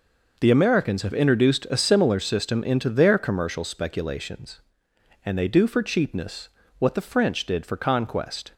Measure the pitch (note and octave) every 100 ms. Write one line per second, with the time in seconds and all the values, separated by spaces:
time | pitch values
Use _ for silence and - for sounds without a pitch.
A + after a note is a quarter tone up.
0 | _ _ _ _ A#2 B2 G#3 A#3 - G2
1 | G2+ A2+ C#3+ A#2 B2+ C3+ - - - G3+
2 | D#3 G2 - G#2 - A#2 A2 B2+ C3 A2+
3 | F3+ G#3 - F#2+ E2+ - E2 - E2+ -
4 | D#2+ C#2 - - - - _ _ _ _
5 | _ _ - F#2 F#2 C#3+ A3+ A#3+ - F#3
6 | D3 F2+ - - - _ _ _ B2+ -
7 | - B3+ G3+ - - F2+ - - - B2+
8 | A2 G2 - - -